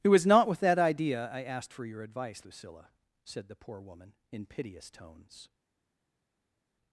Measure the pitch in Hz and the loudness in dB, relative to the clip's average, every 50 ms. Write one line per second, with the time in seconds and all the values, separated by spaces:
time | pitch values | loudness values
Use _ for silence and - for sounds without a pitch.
0 | - 202 196 185 165 196 208 233 233 220 175 - 202 180 175 175 170 165 156 147 | 6 8 6 6 8 8 8 8 6 4 -2 2 2 2 4 4 4 2 2 0
1 | 160 151 131 117 120 113 127 131 131 131 131 127 - - - - 120 113 110 107 | -2 -2 -2 -4 -6 -8 -8 -10 -8 -8 -8 -10 -10 -12 -14 -12 -12 -10 -10 -12
2 | 110 107 110 127 127 117 101 - - 95 - - - 92 82 82 85 _ _ _ | -12 -12 -10 -10 -10 -10 -12 -16 -20 -20 -20 -18 -18 -18 -18 -20 -20 _ _ _
3 | _ _ _ _ _ - - 120 98 98 104 _ - - 110 98 98 98 87 85 | _ _ _ _ _ -14 -12 -12 -12 -12 -20 _ -16 -16 -16 -16 -16 -18 -18 -20
4 | 90 101 _ _ _ _ - 107 104 _ - - 135 107 92 80 - - - - | -20 -20 _ _ _ _ -14 -14 -14 _ -10 -10 -10 -10 -12 -18 -20 -20 -20 -20
5 | 95 82 80 80 90 _ - - - _ _ _ _ _ _ _ _ _ _ _ | -20 -20 -20 -20 -20 _ -20 -20 -20 _ _ _ _ _ _ _ _ _ _ _
6 | _ _ _ _ _ _ _ _ _ _ _ _ _ _ _ _ _ _ | _ _ _ _ _ _ _ _ _ _ _ _ _ _ _ _ _ _